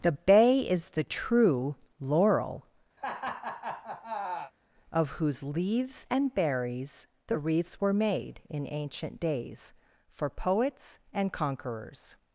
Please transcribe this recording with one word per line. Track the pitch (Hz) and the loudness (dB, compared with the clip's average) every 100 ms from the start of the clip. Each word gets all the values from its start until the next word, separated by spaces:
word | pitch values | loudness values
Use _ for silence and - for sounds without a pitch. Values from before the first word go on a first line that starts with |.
The | 175 | 0
Bay | 147 - 202 240 269 | 2 8 8 8 4
is | 196 175 - | 2 -2 0
the | - | -4
true | 147 - - 233 214 127 135 147 - _ | -2 -4 2 6 6 4 -2 -6 -16 _
Laurel, | 131 151 208 139 123 - - _ _ _ 262 - 254 - 240 - 226 - 226 - 226 214 190 170 143 _ _ _ _ | 0 4 4 4 0 -8 -14 _ _ _ -8 -6 -8 -6 -10 -8 -10 -10 -12 -14 -8 -8 -6 -8 -10 _ _ _ _
of | 165 151 | -2 -2
whose | - 156 135 | 0 -2 -2
leaves | 139 147 185 233 254 - - | -6 -4 0 0 -2 -8 -2
and | 262 277 | 0 2
berries | - 160 131 123 123 135 - - _ - | 2 0 0 -2 -4 -8 -12 -20 _ -4
the | 156 | -2
wreaths | 151 160 170 - | 2 0 0 -2
were | 202 | 0
made | 202 214 151 - - - | 2 2 0 -4 -14 -8
in | 151 139 | -6 -4
ancient | 151 147 - 156 - | -6 -6 -8 -10 -4
days | 165 135 156 - - - _ _ _ | -2 -2 -4 -12 -18 -20 _ _ _
for | - 143 | -6 -6
poets | - 180 196 269 - - - _ | -2 0 2 0 -4 -18 -18 _
and | - 196 | -4 -2
conquerors. | - 147 135 131 113 - - - - _ | -2 -2 -2 -6 -8 -10 -14 -16 -18 _